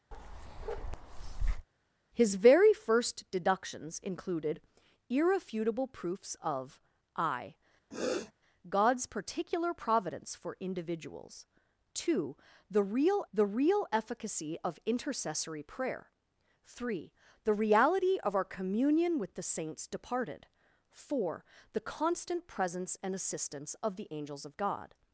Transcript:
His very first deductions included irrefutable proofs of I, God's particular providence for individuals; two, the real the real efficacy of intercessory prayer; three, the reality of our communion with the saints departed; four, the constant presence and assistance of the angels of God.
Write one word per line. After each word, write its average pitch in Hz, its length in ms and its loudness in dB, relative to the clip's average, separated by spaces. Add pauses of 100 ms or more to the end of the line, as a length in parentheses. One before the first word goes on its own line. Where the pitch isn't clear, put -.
(2000)
His 214 220 4
very 302 400 10
first - 560 0
deductions 165 720 -2
included 160 580 -4 (480)
irrefutable 254 800 0
proofs - 560 -8
of 143 360 -4 (380)
I, 127 380 -2 (1120)
God's 214 380 2
particular 339 680 -4
providence 220 640 -2
for - 240 -10
individuals; 165 880 -8 (480)
two, 165 420 -2 (320)
the 202 140 2
real 285 480 2
the 208 140 2
real 285 460 2
efficacy 214 720 -4
of - 220 -4
intercessory 165 800 -4
prayer; - 500 -6 (500)
three, 233 480 -6 (320)
the 214 100 2
reality 269 680 6
of 196 140 0
our 185 80 2
communion 285 760 2
with 185 160 -6
the 180 80 -8
saints - 420 -6
departed; 202 600 -6 (420)
four, 185 540 -4 (300)
the 208 80 -2
constant 349 680 -4
presence 180 560 -4
and 190 120 -4
assistance 151 680 -8
of 196 140 -2
the 214 140 -10
angels 147 340 -10
of 143 100 -14
God. 135 400 -6 (200)